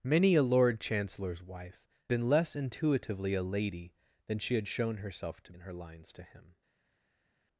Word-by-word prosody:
Many 165 +8 +5
a 155 - +7
Lord 125 -3 +4
Chancellor's 95 -5 -4
wife 90 0 -15 0.2
been 120 +1 0
less 155 0 +3
intuitively 120 -8 -1
a 95 - 0
lady 90 -3 -4 0.3
than 110 -1 -4
she 120 +4 -1
had 110 -3 0
shown 115 0 -2
herself 95 -4 -8
to - - -21
in 90 - -20
her 90 +1 -12
lines 80 -2 -13
to - - -15
him. 85 +1 -24
100 Hz, 165 wpm, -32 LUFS, 90-125 Hz, 0.3 s, a